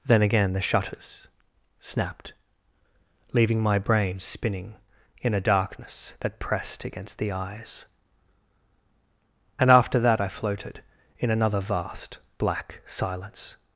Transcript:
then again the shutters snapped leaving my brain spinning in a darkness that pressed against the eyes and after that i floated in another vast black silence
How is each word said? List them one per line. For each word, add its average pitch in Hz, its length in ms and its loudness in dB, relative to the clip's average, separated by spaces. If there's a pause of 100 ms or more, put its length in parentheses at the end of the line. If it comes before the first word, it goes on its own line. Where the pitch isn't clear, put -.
then 113 180 6
again 104 320 4
the 95 80 0
shutters - 640 -2 (520)
snapped - 540 -6 (1000)
leaving 113 280 2
my 104 160 2
brain 98 420 0
spinning 98 540 -2 (480)
in 113 120 0
a 101 80 0
darkness - 800 -2
that - 180 -6
pressed - 440 -4
against 98 360 -10
the 104 120 -2
eyes 95 540 -8 (1700)
and 131 100 6
after 127 300 8
that 117 200 4
i 101 80 -2
floated - 540 -4 (380)
in 120 100 0
another 110 300 2
vast 95 580 -4 (220)
black - 480 -2
silence - 720 -6 (180)